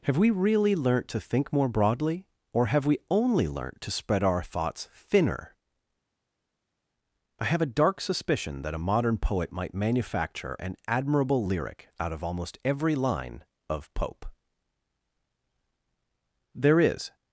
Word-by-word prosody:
Have 140 0 +1
we 220 +6 +6
really 205 0 +3
learnt 125 -7 +1
to 110 - -3
think 135 +5 -1
more 140 -2 +3
broadly? 125 - +1 0.3
Or 120 +2 +4
have 145 +2 +1
we 150 - +4
only 220 - +3
learnt 70 -3 -8
to - - -7
spread 100 -1 0
our 90 -2 +3
thoughts 80 -1 -5
thinner? - - +1 1.8
I - - -4
have 170 +1 +1
a 140 -8 -1
dark 155 +6 +3
suspicion 155 - -2
that 75 +2 -5
a 80 +1 -5
modern 115 +4 +2
poet 90 -3 -2
might 90 +1 -7
manufacture 115 +4 -2
an 95 0 -7
admirable 135 0 +2
lyric 90 -4 -5
out 85 -1 -3
of 80 - -9
almost 85 0 -5
every 145 +4 +1
line 125 - -2 0.2
of 75 -1 -6
Pope. - - -6 2.3
There 145 +5 +5
is 170 - +2
125 Hz, 140 wpm, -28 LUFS, 90-150 Hz, 2.3 s, we